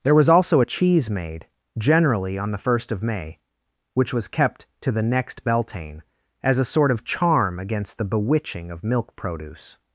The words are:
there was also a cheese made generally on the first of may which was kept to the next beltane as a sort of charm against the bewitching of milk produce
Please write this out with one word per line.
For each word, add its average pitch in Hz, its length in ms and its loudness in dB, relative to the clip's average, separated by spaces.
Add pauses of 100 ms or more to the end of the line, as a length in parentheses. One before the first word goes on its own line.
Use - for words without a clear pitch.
there 147 120 4
was 147 140 6
also 165 320 6
a 123 40 6
cheese 175 460 2
made 82 380 -6 (300)
generally 110 640 2
on 104 140 -4
the 98 100 -8
first 120 320 -2
of 95 100 -4
may 95 360 -6 (560)
which 127 180 0
was 120 160 -2
kept - 380 -2 (160)
to 127 100 -2
the 107 100 -2
next 123 400 -2
beltane 90 600 -4 (400)
as 131 160 2
a 131 80 0
sort 143 240 2
of 117 140 -2
charm 117 540 0
against 104 380 -6
the 110 80 -4
bewitching 104 680 -2
of 85 140 -10
milk 117 320 -4
produce 78 600 -10 (160)